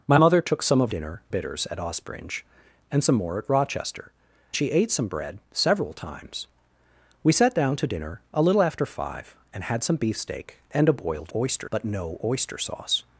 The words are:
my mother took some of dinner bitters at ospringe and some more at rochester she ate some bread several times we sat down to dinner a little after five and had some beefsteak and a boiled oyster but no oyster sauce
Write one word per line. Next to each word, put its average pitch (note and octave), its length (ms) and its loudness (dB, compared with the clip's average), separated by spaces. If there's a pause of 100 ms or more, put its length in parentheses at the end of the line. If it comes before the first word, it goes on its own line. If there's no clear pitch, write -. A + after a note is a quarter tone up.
my C#3+ 140 8
mother E3 220 8
took - 220 -2
some C3 180 4
of A2+ 120 0
dinner E2 380 -6
bitters D#2 440 -4
at E2+ 80 -6
ospringe - 640 -8 (460)
and C#3+ 120 2
some C#3+ 120 4
more F2+ 240 0
at - 100 -8
rochester - 640 -2 (420)
she C#3+ 160 0
ate E3+ 200 4
some A#2 160 0
bread D#2 320 -6 (120)
several F#2+ 420 0
times - 540 -12 (720)
we D#3 100 6
sat B3 220 4
down C#3+ 240 2
to D3+ 100 -2
dinner D#2 340 -6 (120)
a D3+ 80 2
little F#3+ 200 4
after D#3 240 0
five C#2+ 500 -8 (180)
and F#2+ 100 -6
had A#2 200 -2
some - 120 2
beefsteak - 680 -4 (100)
and D3+ 180 4
a C#3+ 40 4
boiled D#2 400 -4
oyster B2 360 -4
but G#2+ 140 -2
no F#2 380 -4
oyster - 360 -4
sauce - 460 -4 (160)